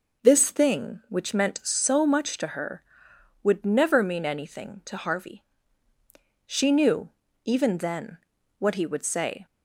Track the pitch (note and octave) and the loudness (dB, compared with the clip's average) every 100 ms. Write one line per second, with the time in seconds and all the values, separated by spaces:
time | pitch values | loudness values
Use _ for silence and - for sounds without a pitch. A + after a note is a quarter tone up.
0 | _ _ A#3+ C#4 - - D4 E3+ - - | _ _ 6 6 2 2 0 0 -6 -12
1 | _ F3+ F3+ G3+ G3 - - - - C#4 | _ -6 -2 -2 -2 -4 -6 -2 0 2
2 | D#4 C#4+ D4 - D#3 C#3 D3 - _ _ | 2 2 -2 -8 -8 -8 -10 -12 _ _
3 | - - _ _ G3+ G3 G3+ G#3+ D#4+ D4+ | -20 -20 _ _ 0 0 2 2 4 2
4 | F#3+ F3 D3+ D3 D3 - - G3 - F#3+ | 2 -2 -4 -4 -8 -12 -14 -16 -14 -10
5 | - F3 - - _ _ _ _ _ _ | -6 -6 -8 -20 _ _ _ _ _ _
6 | _ _ _ _ _ - C4+ C#4+ C#4+ - | _ _ _ _ _ -2 2 4 4 2
7 | - _ _ _ - B3+ C4+ F3+ E3+ E3+ | -4 _ _ _ -4 0 0 0 -4 -6
8 | - E3+ _ _ _ _ G3+ G3 D#3 D3 | -10 -20 _ _ _ _ -2 -2 -4 -4
9 | - E3+ D3+ - F#3+ _ | -4 -4 -4 -6 -18 _